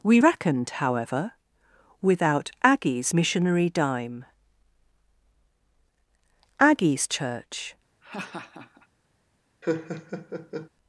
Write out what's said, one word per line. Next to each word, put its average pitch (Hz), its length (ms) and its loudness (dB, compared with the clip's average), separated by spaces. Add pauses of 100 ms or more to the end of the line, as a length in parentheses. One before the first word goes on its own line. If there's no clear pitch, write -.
We 233 160 6
reckoned, 190 540 2
however, 131 600 -4 (680)
without 175 500 0 (100)
Aggie's 135 540 2
missionary 175 560 2
dime. 123 560 -4 (2250)
Aggie's 202 480 2
church - 680 -8 (3250)